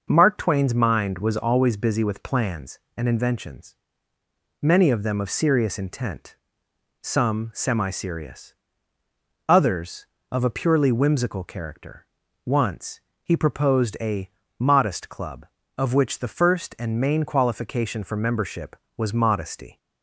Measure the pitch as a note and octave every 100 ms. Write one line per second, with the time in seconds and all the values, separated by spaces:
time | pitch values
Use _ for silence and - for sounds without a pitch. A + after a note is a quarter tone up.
0 | - D3+ G3 - - C#3+ C#3 A#2 A#2 A2
1 | G2+ F2+ G#2+ G#2+ A2+ B2 B2+ G2+ A2+ G#2+
2 | G#2+ G2 - C3 G#2+ E2 C2+ - _ -
3 | A#2+ A#2 B2 A#2+ - C2 - _ _ _
4 | _ _ _ _ _ _ D3 F3+ E3+ A2+
5 | G#2+ G#2 G2+ - D#3 C3 A2 - F#2+ -
6 | B2 D2+ - _ _ _ _ _ _ _
7 | - C#3+ A#2+ A2 A2+ - - A2+ F#2+ -
8 | F#2 E2 C#2 - - _ _ _ _ _
9 | _ _ _ _ - F3+ C#3 F2+ E2+ -
10 | - _ _ B2+ A#2+ - E3+ D#3+ C#3 A#2
11 | C#3+ D3 A#2+ G2 F2 F#2+ D#2+ - C#2 -
12 | _ _ _ _ - C#3+ A#2 D#2+ - -
13 | _ _ - E3 D3+ - C#3+ C3 A#2 G2+
14 | A2 G#2 F#2 _ _ _ C3 C#3+ A2 -
15 | - - E2+ C2+ - _ _ - C3 C3
16 | C3 - B2 - F3 F3+ - - A#2 A2+
17 | C3+ D#3 D3+ C#3 B2 A2+ A2+ A#2+ A2+ A2+
18 | G2 G#2 A2+ A2+ G2 - D2+ - _ -
19 | A2 A2+ A2+ G2 D#2+ - B1 - _ _